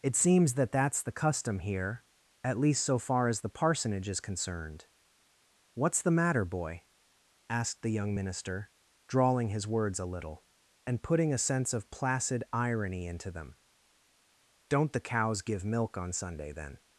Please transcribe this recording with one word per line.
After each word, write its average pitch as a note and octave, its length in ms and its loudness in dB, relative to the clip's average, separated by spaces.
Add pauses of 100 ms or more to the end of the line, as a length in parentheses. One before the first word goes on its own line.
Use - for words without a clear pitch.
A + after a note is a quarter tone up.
It B2+ 120 0
seems F3+ 400 6
that C3+ 160 2
that's C3+ 320 2
the - 80 -4
custom C3 480 0
here, F#2+ 460 -4 (380)
at B2+ 140 -2
least C#3+ 260 2
so C3+ 140 2
far B2 300 2
as A2+ 140 0
the - 140 -6
parsonage G#2+ 540 0
is F#2 100 -2
concerned." E2 680 -6 (880)
"What's D#3 260 0
the E3 160 4
matter, E3 260 4
boy?" F2 420 -6 (680)
asked A#2 320 -2
the A2+ 80 0
young G#2 240 0
minister, F#2+ 560 -4 (380)
drawling B2+ 420 4
his G#2 180 -4
words G#2+ 320 0
a F2+ 120 -6
little, E2 320 -10 (420)
and B2 180 -2
putting D#3+ 300 2
a B2 120 -2
sense C3 280 0
of A2+ 160 -6
placid B2+ 600 -2
irony G#2+ 560 -2
into E2+ 240 -8
them. D#2 280 -14 (1120)
"Don't D3 240 2
the - 120 -2
cows A2 360 0
give G#2 320 -2
milk A2+ 240 0
on F2+ 160 -4
Sunday, D2+ 380 -8
then?" D2 260 -10 (200)